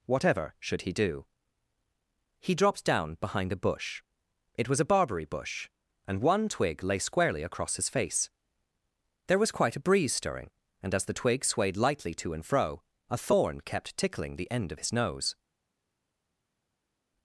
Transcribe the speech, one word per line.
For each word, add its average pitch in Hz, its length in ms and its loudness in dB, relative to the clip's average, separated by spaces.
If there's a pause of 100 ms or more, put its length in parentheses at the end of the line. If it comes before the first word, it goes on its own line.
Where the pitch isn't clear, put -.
Whatever 123 540 2
should - 240 -4
he 95 80 -2
do? 85 340 0 (1120)
He 185 160 0
dropped 196 280 2
down 85 380 2
behind 92 300 -2
a 92 100 -4
bush. - 400 -2 (560)
It 117 120 -2
was 139 100 2
a 151 60 2
barberry 123 400 2
bush, - 440 -8 (380)
and 98 140 -2
one 202 260 2
twig 87 360 -2
lay 95 160 0
squarely 110 440 0
across - 320 -4
his - 140 -4
face. - 400 -2 (1000)
There 190 120 4
was 214 120 2
quite 127 240 0
a 135 100 -8
breeze 185 280 4
stirring, 65 360 -6 (320)
and 95 140 0
as 95 100 0
the 101 80 -4
twig 127 320 0
swayed 98 320 0
lightly 120 380 0
to 85 180 -6
and 80 120 -6
fro, 98 360 0 (280)
a 120 80 -2
thorn 101 440 2
kept - 360 -8
tickling 78 400 -4
the 90 120 -6
end 104 220 -2
of 78 80 -10
his - 160 -6
nose. 95 440 -2 (1900)